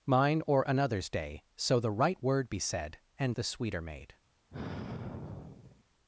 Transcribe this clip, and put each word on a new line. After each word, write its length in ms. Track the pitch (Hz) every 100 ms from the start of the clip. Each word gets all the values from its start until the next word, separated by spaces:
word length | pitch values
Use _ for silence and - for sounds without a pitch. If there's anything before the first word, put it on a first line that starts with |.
Mine 360 | - 127 139 156 151
or 160 | 135 -
another's 420 | 135 139 104 -
day, 340 | - 73 78 _
So 240 | - - 127
the 120 | 113
right 300 | 104 151 185
word 260 | 127 135 127
be 100 | 98
said 380 | - 90 78 - _ -
And 180 | 131
the 100 | 117
sweeter 380 | - - 117 87
made? 340 | 82 73 - - _ _ _ - - - - - - - - - - - - - _ _